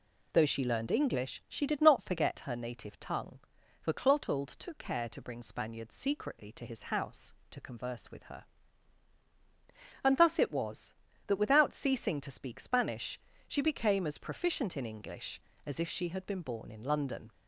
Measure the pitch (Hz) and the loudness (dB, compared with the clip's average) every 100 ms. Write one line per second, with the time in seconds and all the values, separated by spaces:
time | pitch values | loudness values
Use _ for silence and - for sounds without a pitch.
0 | _ _ _ 170 151 - 123 113 117 226 | _ _ _ 4 4 4 2 0 0 0
1 | 285 139 131 - _ - 277 285 311 277 | 2 0 -2 -8 _ -4 -2 8 8 8
2 | - 180 147 - - 120 117 120 104 - | 2 0 0 0 -6 -4 -4 -6 -10 -10
3 | - 156 - 131 _ _ _ _ - - | -4 -4 -4 -14 _ _ _ _ -4 2
4 | 262 294 - 139 143 - - 311 - 135 | 4 4 2 -2 -2 -8 -12 -8 -4 -2
5 | 117 - 123 120 - - 113 113 113 - | -2 -6 -8 -6 -6 -4 -4 -6 -8 -4
6 | 269 294 - - 104 - 113 113 - 208 | -2 -2 -4 -8 -12 -10 -8 -8 -4 -2
7 | - - - - _ 131 - 120 127 120 | -2 -4 -6 -8 _ -14 -10 -6 -6 -4
8 | - - - - - _ _ _ _ _ | -8 -12 -12 -14 -14 _ _ _ _ _
9 | _ _ _ _ - _ - - - - | _ _ _ _ -20 _ -20 -20 -20 0
10 | 269 269 339 - 262 143 110 113 - _ | 2 6 6 6 2 2 -2 -4 -8 _
11 | _ _ - 202 208 285 285 - 277 262 | _ _ -2 2 6 6 6 2 2 2
12 | - 151 135 - 131 - - 247 185 110 | 2 -2 -4 -6 -6 -8 0 0 0 -2
13 | - - _ - _ - 294 - 226 196 | -6 -8 _ -20 _ 0 0 2 2 2
14 | 170 - - 139 349 - 214 147 120 107 | 0 -4 -6 -2 -2 0 -2 -2 -4 -6
15 | 87 92 - - _ _ - 139 170 - | -10 -8 -8 -10 _ _ -6 -2 -2 -2
16 | 170 185 - 190 156 113 113 110 123 151 | -2 -4 -4 -6 -4 -6 -8 -8 0 0
17 | 139 120 113 _ | 0 -4 -8 _